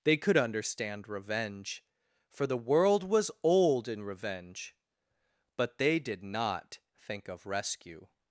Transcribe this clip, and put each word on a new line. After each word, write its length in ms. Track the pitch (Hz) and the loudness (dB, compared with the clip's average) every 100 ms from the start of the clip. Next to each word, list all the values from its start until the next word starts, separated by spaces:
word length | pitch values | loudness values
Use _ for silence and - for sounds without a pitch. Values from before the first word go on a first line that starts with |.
They 140 | 151 156 | 4 4
could 200 | 208 165 | 4 4
understand 680 | 120 107 - - 107 104 104 | 4 -2 -6 -6 -6 -6 -8
revenge, 760 | 101 101 107 110 101 98 - _ _ _ _ _ | -10 -4 -4 -4 -8 -12 -14 _ _ _ _ _
for 180 | - 139 | -6 -2
the 100 | 127 | -2
world 460 | 117 151 196 202 | 2 4 4 2
was 280 | 185 214 208 - | 2 0 0 0
old 440 | 160 185 175 127 117 | 4 6 6 4 -2
in 160 | 107 | -8
revenge, 720 | 101 95 107 92 90 92 - _ _ _ _ _ _ _ _ - | -8 -6 -6 -8 -10 -14 -16 _ _ _ _ _ _ _ _ -4
but 200 | 120 - | -4 2
they 220 | 139 165 | 2 2
did 240 | 123 95 | -2 -8
not 560 | 98 107 113 90 _ - _ | -6 -4 -2 -4 _ -20 _
think 320 | _ - 104 - | _ -10 -10 -10
of 180 | 90 | -12
rescue. 640 | 101 98 - - 87 82 95 _ _ | -4 -4 -2 -8 -10 -18 -20 _ _